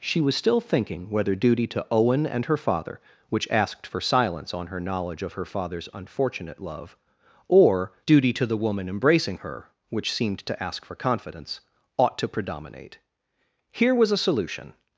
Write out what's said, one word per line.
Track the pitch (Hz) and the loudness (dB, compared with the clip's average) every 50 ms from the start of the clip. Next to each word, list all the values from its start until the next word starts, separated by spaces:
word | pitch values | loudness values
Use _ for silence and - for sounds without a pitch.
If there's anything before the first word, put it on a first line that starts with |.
| - | -6
She | - - 170 | -2 0 2
was | 147 139 | 2 2
still | 127 - - 226 233 233 | 0 2 2 2 2 2
thinking | 233 - - 135 104 - 87 85 90 104 | 0 0 0 0 0 -2 -6 -10 -8 -4
whether | 104 107 101 101 98 | -2 0 0 0 0
duty | 95 - 123 117 117 117 | 4 4 4 4 4 0
to | 113 - - - _ | -2 -4 -6 -4 _
Owen | 117 110 113 120 127 143 156 | 2 4 4 4 4 2 0
and | 160 - 170 175 | -2 -2 -4 -2
her | - 156 | -2 -2
father, | 143 - - 92 82 78 - - - _ _ _ _ _ _ | 0 0 0 0 0 -2 -8 -14 -14 _ _ _ _ _ _
which | - 107 - - | -4 -4 -2 0
asked | - 110 101 - - _ - | 2 0 0 0 -4 _ -16
for | - - 92 | -10 -8 -6
silence | - - 139 127 120 101 85 78 - - - | -2 2 2 2 2 2 -2 -6 -10 -8 -8
on | 87 87 82 | -8 -8 -8
her | 87 90 | -8 -8
knowledge | 90 95 95 92 90 87 85 80 | -6 -4 -4 -4 -4 -6 -6 -8
of | 98 85 | -8 -8
her | - 98 90 | -6 -8 -10
father's | - - 101 92 85 87 85 - - | -6 -6 -6 -6 -4 -6 -8 -10 -12
unfortunate | - 98 92 - - - 135 123 - - 90 80 71 - | -14 -14 -16 -10 -2 -2 -2 -2 -2 -6 -10 -12 -12 -10
love, | 98 85 78 78 - 87 - _ _ _ _ _ _ _ _ _ _ - | -10 -10 -10 -10 -12 -14 -18 _ _ _ _ _ _ _ _ _ _ 6
or | 175 190 180 117 95 92 92 - _ _ _ | 8 8 8 8 6 2 -2 -4 _ _ _
duty | - 156 143 131 127 120 | 6 6 6 6 4 0
to | - 131 | 0 -2
the | 110 113 | -2 0
woman | 107 110 110 104 101 92 92 | 0 0 -2 -2 -2 -4 -4
embracing | 95 101 120 143 170 160 - - 90 82 | -4 2 4 4 4 4 2 -4 -8 -8
her, | - 73 67 57 - _ _ _ _ _ | -10 -10 -10 -12 -14 _ _ _ _ _
which | 117 107 101 - | -6 -4 -4 -4
seemed | - - 120 104 98 - | -4 -2 -2 -2 -2 -4
to | - - 113 - | -6 -8 -8 -6
ask | 92 90 - - - | -6 -8 -8 -12 -14
for | - - | -16 -14
confidence, | - - 135 120 107 - - 78 82 71 - - - _ _ _ _ _ _ _ | -4 0 0 0 0 -4 -12 -14 -14 -14 -14 -14 -16 _ _ _ _ _ _ _
ought | - 127 - - - | 0 0 0 0 -4
to | - 110 | -6 -4
predominate. | - 113 98 95 82 73 76 69 55 65 69 - - _ _ _ _ _ _ _ _ _ _ _ _ _ _ _ | -4 -6 -6 -6 -8 -10 -12 -14 -16 -16 -18 -18 -20 _ _ _ _ _ _ _ _ _ _ _ _ _ _ _
Here | _ - 233 247 | _ 0 2 4
was | 262 240 226 202 | 6 4 4 4
a | 214 | 4
solution. | 190 - 196 151 113 87 - - - - - - _ _ _ _ | 0 2 0 2 0 0 -2 -6 -12 -14 -18 -20 _ _ _ _